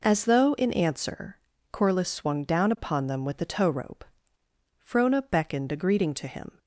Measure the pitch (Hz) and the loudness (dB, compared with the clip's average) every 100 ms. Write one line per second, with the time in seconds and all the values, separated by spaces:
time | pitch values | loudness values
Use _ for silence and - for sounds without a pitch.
0 | 220 208 - 240 277 294 247 - 170 - | 4 2 4 4 4 2 0 2 0 -2
1 | - - - - _ _ _ - 196 185 | -8 -10 -14 -16 _ _ _ 0 2 2
2 | 180 - 156 147 139 165 202 226 - 147 | -2 -4 -2 -2 -2 0 2 0 -2 -2
3 | 135 135 135 139 160 - 185 135 - - | -2 -4 -4 -6 -6 0 0 0 -8 -16
4 | - _ _ _ _ _ _ _ _ 240 | -20 _ _ _ _ _ _ _ _ 0
5 | 247 269 269 165 156 139 135 147 180 202 | 2 2 0 -2 0 -6 -4 -2 0 2
6 | 170 143 135 - - _ | 0 -2 -10 -12 -16 _